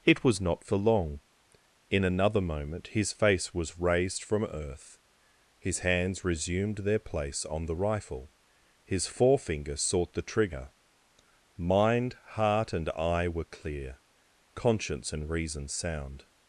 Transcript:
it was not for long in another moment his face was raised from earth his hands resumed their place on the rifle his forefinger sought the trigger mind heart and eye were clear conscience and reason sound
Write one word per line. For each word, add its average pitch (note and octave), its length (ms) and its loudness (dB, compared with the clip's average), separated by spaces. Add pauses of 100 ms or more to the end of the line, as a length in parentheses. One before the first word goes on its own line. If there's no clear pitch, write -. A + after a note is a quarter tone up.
it - 200 6
was G#2+ 180 4
not E2+ 220 0
for G#2 140 0
long G2 420 2 (680)
in G2 140 4
another F#2+ 380 4
moment D#2 460 -4
his G#2+ 260 -2
face G2+ 400 2
was E2 240 -4
raised F2 460 0
from G#2+ 220 0
earth D2+ 540 -12 (600)
his F#2 200 -4
hands F2+ 460 0
resumed F#2 540 -2
their G#2 200 0
place C#2+ 460 -6
on D#2+ 220 -4
the E2 80 -2
rifle F#2 580 -4 (520)
his F#2 220 -2
forefinger D#2+ 680 2
sought - 380 0
the E2+ 80 -2
trigger D2+ 500 -2 (840)
mind G#2+ 580 4 (100)
heart G#2+ 480 0
and E2 180 -2
eye E2+ 380 0
were E2 160 -2
clear C#2 560 -10 (540)
conscience G2+ 580 -2
and D2+ 160 -6
reason D#2 400 -4
sound C#2 560 -6 (240)